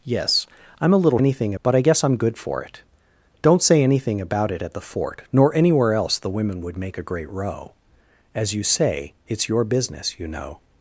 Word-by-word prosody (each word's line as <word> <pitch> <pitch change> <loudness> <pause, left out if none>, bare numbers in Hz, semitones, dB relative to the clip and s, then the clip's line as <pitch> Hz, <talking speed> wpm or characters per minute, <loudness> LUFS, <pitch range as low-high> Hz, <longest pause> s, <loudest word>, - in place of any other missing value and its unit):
"Yes; - - +1 0.3
I'm 165 +6 +4
a - - +6
little 155 -10 +3
anything, 130 -6 0
but 125 +1 +2
I 130 - +5
guess 160 +3 +4
I'm 135 -4 +2
good 115 0 -2
for - - -7
it. - - -19 0.6
Don't 170 +3 +6
say 160 -4 +7
anything 130 -6 0
about 105 +3 -3
it 90 - -6
at - - -8
the - - -9
Fort, - - -8
nor 135 +4 +5
anywhere 155 -9 +4
else 105 -6 0
the - - -7
women 100 -2 -4
would 90 +1 -10
make 95 0 -9
a 90 - -8
great 85 -4 -9
row." 95 -2 -9 0.6
"As 110 -1 -2
you 105 -1 -4
say 75 -8 0
it's 110 -2 -2
your 115 +2 +1
business, 125 -1 -3
you 85 - -9
know." 80 -3 -11
110 Hz, 210 wpm, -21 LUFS, 95-135 Hz, 0.6 s, say